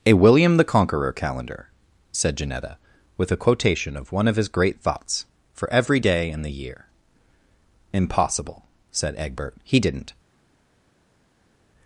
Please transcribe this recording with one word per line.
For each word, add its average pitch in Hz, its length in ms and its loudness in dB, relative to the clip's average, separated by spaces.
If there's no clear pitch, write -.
"A 110 100 6
William 151 440 6
the 165 60 4
Conqueror 78 480 0
calendar," 64 560 -8
said 78 240 -2
Janetta, 67 440 -8
"with 92 140 -2
a - 60 0
quotation 92 580 0
of 71 160 -12
one 101 160 0
of 110 80 2
his 107 120 0
great 92 340 0
thoughts - 460 -4
for - 180 -8
every 127 280 2
day 85 320 0
in 78 120 -8
the 73 100 -8
year." 67 340 -14
"Impossible," - 720 -2
said 71 260 -4
Egbert; 71 440 -10
"he - 160 0
didn't 76 360 -2